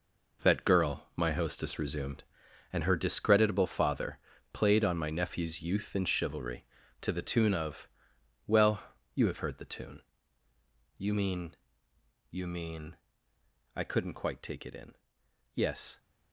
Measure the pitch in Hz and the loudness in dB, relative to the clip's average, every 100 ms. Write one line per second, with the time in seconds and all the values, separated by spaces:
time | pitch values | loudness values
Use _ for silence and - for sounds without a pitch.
0 | _ _ _ _ 92 80 - 90 78 73 | _ _ _ _ 2 4 4 4 4 -2
1 | - - 82 73 80 - 73 - 73 73 | -8 -2 0 0 -2 -2 -4 -4 -4 -4
2 | 69 69 - _ - - _ 87 82 90 | -4 -8 -14 _ -20 -20 _ -2 0 0
3 | 95 - - 101 107 92 92 - 78 69 | 2 2 6 6 6 2 0 2 0 0
4 | - - _ - _ - 104 107 101 85 | -6 -8 _ -20 _ -2 4 4 4 0
5 | 78 80 82 - 82 - 80 98 - 98 | -2 -2 -2 -2 -4 -4 -2 -2 -2 -2
6 | 92 - 78 73 62 62 _ _ _ _ | 0 0 -2 -4 -6 -8 _ _ _ _
7 | - 87 - 117 110 92 80 - - _ | -4 -4 0 2 2 2 -2 -6 -20 _
8 | _ _ _ _ - 110 107 104 - _ | _ _ _ _ 2 6 6 2 -10 _
9 | _ - 107 - 78 69 - - - 78 | _ 0 0 0 -6 -6 -10 -10 -10 -14
10 | _ _ _ _ _ _ _ _ _ _ | _ _ _ _ _ _ _ _ _ _
11 | 98 104 98 90 85 - _ _ _ _ | -2 0 0 -2 -6 -12 _ _ _ _
12 | _ _ _ 87 90 87 82 80 78 - | _ _ _ -6 -4 -4 -6 -8 -10 -14
13 | _ _ _ _ _ _ _ - 90 117 | _ _ _ _ _ _ _ -8 -2 -2
14 | 90 - 80 71 - 71 - - - - | -2 -4 -6 -6 -8 -8 -10 -12 -16 -20
15 | _ _ _ _ _ - 101 73 - - | _ _ _ _ _ -2 -2 -2 -8 -10
16 | _ _ _ | _ _ _